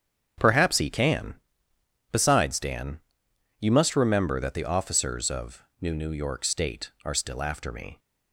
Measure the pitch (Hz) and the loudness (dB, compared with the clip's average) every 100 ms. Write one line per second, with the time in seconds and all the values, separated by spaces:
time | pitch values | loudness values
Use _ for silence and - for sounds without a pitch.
0 | _ _ _ - 113 120 180 - - - | _ _ _ 4 4 6 4 2 -2 2
1 | 135 - 104 - _ _ _ _ _ _ | 2 0 -4 -14 _ _ _ _ _ _
2 | _ 117 - 139 76 - 71 62 67 73 | _ 0 4 4 4 -2 -4 -6 -8 -10
3 | _ _ _ _ _ _ 107 127 156 143 | _ _ _ _ _ _ 4 4 4 2
4 | 120 101 87 65 67 85 - 90 - - | 2 2 0 -2 -4 -4 -2 -2 0 -2
5 | 69 60 - 65 60 - _ _ 87 78 | -2 -4 -4 -6 -8 -16 _ _ -4 -2
6 | 78 76 71 64 - - 78 55 - _ | -4 -4 -4 -4 -4 -2 -4 -4 -14 _
7 | - 73 - 62 73 76 - 58 - - | -4 -4 -4 -6 -6 -6 -8 -10 -14 -18
8 | _ _ _ | _ _ _